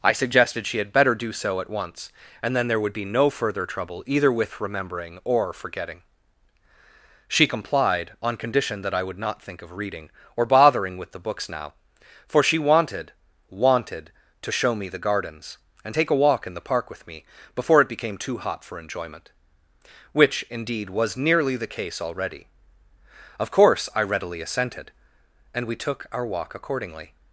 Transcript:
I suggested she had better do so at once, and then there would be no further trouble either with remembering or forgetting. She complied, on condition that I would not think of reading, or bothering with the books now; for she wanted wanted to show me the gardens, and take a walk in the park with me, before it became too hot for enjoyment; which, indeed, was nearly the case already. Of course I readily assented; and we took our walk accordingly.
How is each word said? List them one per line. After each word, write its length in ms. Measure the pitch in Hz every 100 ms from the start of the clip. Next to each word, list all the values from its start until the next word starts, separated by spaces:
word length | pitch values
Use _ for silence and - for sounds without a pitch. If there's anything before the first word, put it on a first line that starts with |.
I 100 | 101
suggested 520 | 113 127 127 120 117
she 140 | 104 110
had 140 | 101
better 200 | 135 135
do 180 | 113 113
so 300 | - 104 95
at 80 | -
once, 420 | 104 87 - - - - -
and 140 | 117
then 120 | 127 120
there 120 | 113
would 140 | 104
be 120 | 104
no 240 | 98 113 147
further 360 | - 110 98
trouble 380 | 92 - 87 90 120
either 240 | 139 143
with 280 | 117 107 -
remembering 600 | 101 101 92 87 85 87
or 300 | 123 120 95
forgetting. 480 | - 90 95 85 85 _ _ _ _ _ _ _ _ _ _ _ _ _
She 200 | - 151
complied, 640 | 117 - 139 117 90 85 -
on 140 | 117
condition 460 | 117 117 131 - 101
that 140 | 95
I 80 | 92
would 160 | 92 92
not 220 | 107 -
think 200 | - 85
of 120 | 85
reading, 360 | 92 101 85 78 - -
or 100 | -
bothering 520 | 120 131 143 123 92 92
with 140 | 87
the 80 | 90
books 280 | 104 - -
now; 280 | 80 76 _ _ _ - - _
for 140 | 151
she 160 | 139 165
wanted 540 | 147 156 156 95 78 _ _ _ _
wanted 640 | 95 131 127 107 85 78 _ _ _
to 100 | -
show 220 | - 127
me 160 | 110 95
the 160 | 90
gardens, 540 | 104 101 87 78 - - _ _
and 100 | -
take 180 | 156 156
a 40 |
walk 320 | 143 143 127 95
in 80 |
the 60 | 87
park 280 | - 123 -
with 160 | -
me, 200 | - 80 _ - - -
before 240 | - 156
it 80 | 117
became 280 | 113 113 101
too 200 | - 117
hot 260 | 98 80
for 160 | - 90
enjoyment; 540 | 80 90 82 78 - _ _ _ _ _ - - -
which, 320 | 151 147 - -
indeed, 400 | 117 113 113 95
was 280 | 98 113 120
nearly 400 | 147 170 139 127
the 100 | 113
case 340 | - 92 -
already. 460 | 82 87 95 78 - _ _ _ _ _ _ - - -
Of 140 | 110
course 380 | - 127 104 - 110
I 60 |
readily 380 | 104 101 92 87
assented; 520 | 80 - 123 - - _ _ _ _ _ _
and 140 | 123 117
we 80 |
took 320 | 117 - 135 -
our 120 | 123
walk 300 | 120 90 78
accordingly. 600 | - - 131 101 78 80 _ _